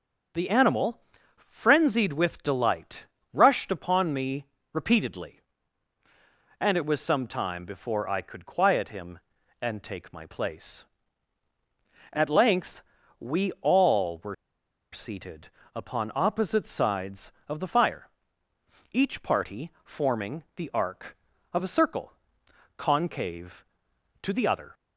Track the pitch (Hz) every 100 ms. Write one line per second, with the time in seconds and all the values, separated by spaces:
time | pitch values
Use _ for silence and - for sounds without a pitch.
0 | _ _ _ 165 180 220 240 113 185 -
1 | _ _ _ _ _ - 214 302 311 226
2 | 196 156 170 - 147 131 117 87 - -
3 | - _ _ 127 269 - - 190 - 185
4 | 175 139 131 139 - _ _ 156 - 233
5 | 127 92 82 _ _ _ _ _ _ _
6 | _ _ _ _ _ _ 208 180 151 147
7 | - 139 123 135 95 87 87 95 - 107
8 | 98 95 - 92 - - 196 139 98 101
9 | 87 90 _ _ _ _ 120 107 - 95
10 | - 85 80 - 104 80 - - - _
11 | _ _ _ _ _ _ _ _ _ _
12 | - 151 151 156 240 180 - - _ _
13 | _ _ 117 165 196 - 143 185 180 107
14 | 90 85 104 98 _ _ _ _ _ -
15 | - 98 92 78 80 _ - 117 - 123
16 | 107 135 180 214 208 220 - - 117 98
17 | 98 98 - _ - 151 180 240 170 78
18 | - _ _ _ _ _ _ _ _ -
19 | 269 - - 110 - 101 165 _ - -
20 | 139 117 101 156 - - 165 117 92 92
21 | - - _ _ _ 175 185 - 320 196
22 | - _ _ _ _ _ _ - - 143
23 | 170 147 92 85 90 - _ _ _ _
24 | _ _ - 202 190 98 76 - _